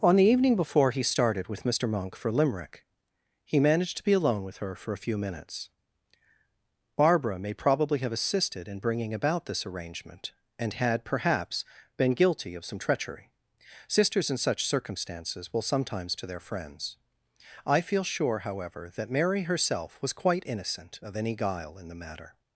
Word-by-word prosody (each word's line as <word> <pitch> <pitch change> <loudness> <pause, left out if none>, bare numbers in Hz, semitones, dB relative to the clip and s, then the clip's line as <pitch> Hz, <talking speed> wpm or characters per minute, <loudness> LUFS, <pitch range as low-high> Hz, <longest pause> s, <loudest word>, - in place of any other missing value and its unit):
On 175 +1 +8
the 195 - +9
evening 250 +4 +7
before 155 -7 +4
he 130 +1 -2
started 110 -6 +2
with 105 -3 -8
Mister 120 0 +1
Monk 100 -4 -3
for 115 - -3
Limerick, 120 - -1 0.6
he 150 - +2
managed 155 +5 +4
to - - -5
be 205 - +4
alone 120 - +3
with 95 - -10
her 95 -2 -6
for 110 - -6
a 100 0 -10
few 115 0 -1
minutes. 95 -7 -6 1.3
Barbara 145 - +5
may 105 +3 -5
probably 145 +4 +2
have 125 -2 -3
assisted 115 - 0
in 100 -1 -8
bringing 115 +1 -2
about 150 +9 0
this - - -2
arrangement, 90 -4 -9 0.2
and 115 -3 -3
had, 115 -2 0
perhaps, - - 0 0.3
been 130 -1 +3
guilty 160 - +2
of 85 - -10
some - - -7
treachery, - - -3 0.6
sisters 200 -6 +3
in 135 - -1
such - - +1
circumstances 85 +1 -4
will 115 - +1
sometimes 110 -7 -1
to - - -9
their 90 -2 -9
friends. 85 -6 -8 0.7
I 145 +3 +5
feel 190 +2 0
sure, 115 - 0
however, 90 -3 -8
that 110 +2 -5
Mary 180 +8 +2
herself 175 -1 0
was 135 - 0
quite 180 0 +1
innocent 110 -9 -5
of 105 -1 -13
any 115 +1 -2
guile 95 -6 -4
in 85 -3 -16
the 85 0 -13
matter. 80 -2 -14
115 Hz, 175 wpm, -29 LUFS, 95-150 Hz, 1.3 s, the